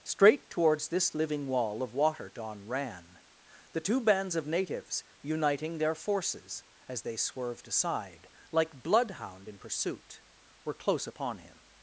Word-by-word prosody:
Straight 215 +8 +7
towards 155 -3 +3
this 180 +1 +2
living 150 -2 -1
wall 125 -3 0
of 125 -3 -6
water 155 +3 +1
Don 110 -3 -9
ran. 95 -9 -6 0.5
The 165 - -2
two 220 +11 +2
bands 195 -5 +3
of 160 -3 -1
natives, 175 +4 -1 0.2
uniting 155 +1 0
their 155 +1 +1
forces 195 +3 -2 0.2
as 125 -3 -5
they 115 - -5
swerved 120 +1 -2
aside - - 0 0.2
like 160 -4 +1
bloodhound 175 - +1
in 100 -2 -13
pursuit, - - -4 0.4
were - - -4
close - - 0
upon - - -5
him. - - -21
155 Hz, 145 wpm, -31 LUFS, 125-170 Hz, 0.5 s, Straight